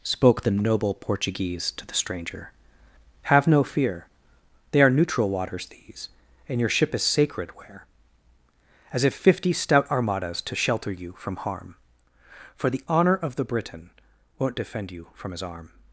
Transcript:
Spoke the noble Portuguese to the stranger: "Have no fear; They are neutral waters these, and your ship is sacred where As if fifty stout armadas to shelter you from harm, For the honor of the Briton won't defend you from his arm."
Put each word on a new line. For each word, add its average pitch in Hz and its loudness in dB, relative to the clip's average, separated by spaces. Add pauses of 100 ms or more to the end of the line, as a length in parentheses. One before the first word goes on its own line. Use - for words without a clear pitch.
Spoke - 4
the 107 2
noble 104 0
Portuguese 92 -4
to - -14
the - -16
stranger: - -6 (720)
"Have 143 6
no 151 6
fear; 107 -2 (640)
They 143 4
are 139 8
neutral 131 2
waters 92 -4
these, - -18 (400)
and 127 -2
your 117 2
ship - 2
is 110 -2
sacred 143 0
where - -20 (1080)
As 127 0
if 135 2
fifty - 4
stout - 2
armadas 98 -2
to - -8
shelter 110 -2
you 90 -10
from - -8
harm, 92 -10 (800)
For - -2
the 131 -4
honor 175 4
of 151 -6
the 135 -2
Briton 104 -6 (500)
won't 131 -2
defend 101 -6
you 85 -14
from 95 -8
his 92 -8
arm." 85 -12 (220)